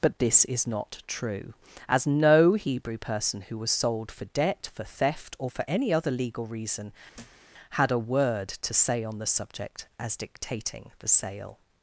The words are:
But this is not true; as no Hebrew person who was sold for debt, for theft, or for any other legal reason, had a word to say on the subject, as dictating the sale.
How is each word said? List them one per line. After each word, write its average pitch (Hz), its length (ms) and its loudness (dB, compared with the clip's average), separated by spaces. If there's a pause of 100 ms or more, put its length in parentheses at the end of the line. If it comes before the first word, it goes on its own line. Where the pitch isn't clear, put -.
But - 160 2
this - 280 4
is 123 200 -2
not - 400 -6
true; - 480 -6 (340)
as 127 200 2
no 156 460 8
Hebrew 123 440 -4
person 107 440 -4
who 113 160 -10
was 110 120 -4
sold 113 400 0
for - 160 -10
debt, - 480 -2
for - 100 -8
theft, - 540 -2
or 127 140 -6
for - 160 -6
any 214 240 0
other 160 180 2
legal 120 380 -2
reason, 110 460 -6 (760)
had 131 180 2
a 123 80 2
word 117 520 0
to - 220 -8
say 120 320 2
on 110 140 -6
the 107 80 -6
subject, - 640 -6 (100)
as 120 180 -6
dictating - 840 -8
the - 100 -8
sale. 101 520 -2 (220)